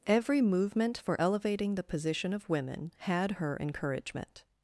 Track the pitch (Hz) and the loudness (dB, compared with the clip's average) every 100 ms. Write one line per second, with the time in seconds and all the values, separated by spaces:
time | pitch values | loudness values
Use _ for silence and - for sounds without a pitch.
0 | - 220 233 285 226 180 202 220 226 175 | 4 4 4 4 4 4 2 2 0 -2
1 | - 170 175 202 208 202 202 196 - 156 | -2 2 2 2 -2 -2 -2 -2 -4 -4
2 | 160 156 185 202 - 156 131 - 156 _ | -2 -2 -4 -4 -2 -2 -2 -6 -10 _
3 | - 180 196 190 151 143 147 147 143 131 | -2 0 0 -2 -2 -2 -4 -4 -4 -4
4 | - - - - _ _ | -6 -8 -10 -14 _ _